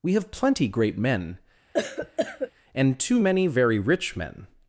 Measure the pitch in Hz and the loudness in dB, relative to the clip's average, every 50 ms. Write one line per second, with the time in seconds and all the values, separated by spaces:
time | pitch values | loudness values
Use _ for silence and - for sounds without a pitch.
0 | - 175 185 214 190 - - - - 269 269 - 151 107 98 117 110 107 - - | 0 0 0 0 -2 -4 -6 0 0 0 2 2 0 0 2 0 0 0 0 0
1 | 107 135 127 95 87 80 90 - _ _ _ _ _ _ _ - - - - - | 0 0 0 0 -2 -8 -12 -14 _ _ _ _ _ _ _ -4 -4 -4 -8 -10
2 | - - _ - 330 - - - 262 - _ _ _ _ - - 135 135 127 131 | -10 -8 _ -4 -4 -4 -4 -10 -10 -10 _ _ _ _ -2 0 2 2 2 0
3 | - - 247 240 202 190 185 190 185 175 127 127 127 117 113 104 95 123 175 185 | 0 0 2 2 4 2 2 2 0 2 2 4 4 4 2 2 2 0 0 0
4 | - - - 90 82 73 50 - 101 - _ _ _ | -2 -8 -8 -8 -8 -8 -12 -18 -20 -20 _ _ _